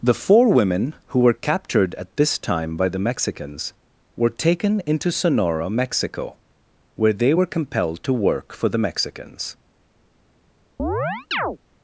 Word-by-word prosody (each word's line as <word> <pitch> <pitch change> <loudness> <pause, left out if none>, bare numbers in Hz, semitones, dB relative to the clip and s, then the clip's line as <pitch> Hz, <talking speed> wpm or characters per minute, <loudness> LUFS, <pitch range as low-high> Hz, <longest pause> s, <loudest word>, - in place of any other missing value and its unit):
The 120 -1 +4
four 225 +3 +6
women 105 +5 +2
who 130 - 0
were 125 -1 +6
captured 95 -4 0
at 90 +2 -12
this 145 +1 +3
time 80 -1 -3
by 95 +3 +1
the 95 - -5
Mexicans 95 - -3 0.4
were 120 0 +2
taken 200 +5 +1
into 155 +3 0
Sonora, 90 - +1
Mexico, 125 +4 -2 0.6
where 110 -1 +3
they 120 +8 +3
were 180 +3 +4
compelled 130 - -3
to 130 - +1
work 115 -6 -1
for - - -1
the - - -2
Mexicans. 105 -7 -4
120 Hz, 130 wpm, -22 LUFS, 95-150 Hz, 0.6 s, four